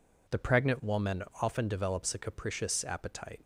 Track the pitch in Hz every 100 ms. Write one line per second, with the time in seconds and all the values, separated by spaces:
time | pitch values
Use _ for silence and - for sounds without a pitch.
0 | _ _ _ - - 123 135 123 107 104
1 | 101 95 - - 113 - 110 98 98 92
2 | - 107 - - 107 - 104 - - 87
3 | - - - -